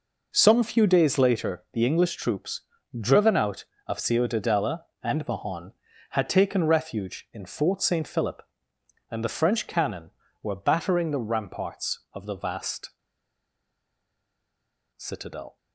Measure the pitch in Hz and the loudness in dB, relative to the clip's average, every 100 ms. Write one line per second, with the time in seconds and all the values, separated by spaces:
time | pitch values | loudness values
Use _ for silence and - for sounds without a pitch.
0 | _ _ _ - - 233 220 - 208 180 | _ _ _ 4 6 6 2 2 6 6
1 | 156 - 127 117 107 90 _ 117 120 165 | 4 4 2 2 -2 -6 _ 0 2 2
2 | 175 - 123 98 - - _ _ _ 120 | 0 0 -2 -2 -4 -12 _ _ _ -8
3 | 107 135 214 180 104 95 - _ - - | 4 4 6 2 -2 -4 -16 _ -8 -6
4 | - 120 120 117 117 104 107 165 _ _ | 0 0 2 0 2 2 0 -4 _ _
5 | 117 143 143 104 - 90 92 _ _ - | -2 -2 -2 -6 -6 -8 -10 _ _ -20
6 | - - 135 185 196 196 156 160 - 110 | -6 -4 0 2 2 2 2 2 0 -6
7 | 95 - - 110 98 - 156 190 - 165 | -6 -10 -14 -14 -14 -2 0 0 -2 -2
8 | 156 - 196 - _ _ _ _ _ _ | -2 -2 -2 -6 _ _ _ _ _ _
9 | _ 113 113 - 170 220 - 175 143 92 | _ -4 -4 0 2 2 -2 0 0 -4
10 | 85 _ _ _ 107 95 - 165 - 175 | -12 _ _ _ -6 -2 0 0 2 0
11 | 165 143 107 113 101 - 90 - - - | 0 -2 -2 -2 -4 -8 -8 -8 -8 -10
12 | _ 101 101 95 92 92 - - - _ | _ -10 -6 -4 -4 -6 -8 -10 -14 _
13 | _ _ _ _ _ _ _ _ _ _ | _ _ _ _ _ _ _ _ _ _
14 | _ _ _ _ _ _ _ _ _ _ | _ _ _ _ _ _ _ _ _ _
15 | - - 90 78 62 _ _ | -12 -10 -10 -12 -12 _ _